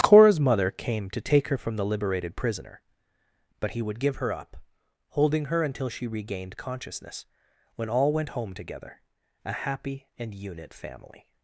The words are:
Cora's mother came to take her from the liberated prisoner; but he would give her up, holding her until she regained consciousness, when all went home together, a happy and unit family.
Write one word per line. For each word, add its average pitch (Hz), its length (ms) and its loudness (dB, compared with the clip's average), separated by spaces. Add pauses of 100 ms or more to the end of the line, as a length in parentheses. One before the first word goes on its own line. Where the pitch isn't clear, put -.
Cora's 208 360 10
mother 104 320 4
came 107 380 -6
to 104 120 -6
take 143 260 4
her 139 100 0
from 113 200 -4
the 101 80 -2
liberated 98 500 -2
prisoner; - 460 -6 (760)
but 104 120 -4
he 117 100 -6
would 107 180 -4
give 135 180 0
her 113 160 -2
up, - 240 -10 (520)
holding 151 360 2
her 165 180 -2
until 135 260 -4
she - 180 -6
regained 104 500 -6
consciousness, - 680 -12 (500)
when 113 140 -4
all 135 220 2
went 156 180 -2
home 110 240 -6
together, 85 480 -12 (440)
a - 60 -6
happy - 560 -8 (100)
and 113 160 -8
unit 92 400 -10
family. 57 580 -16 (120)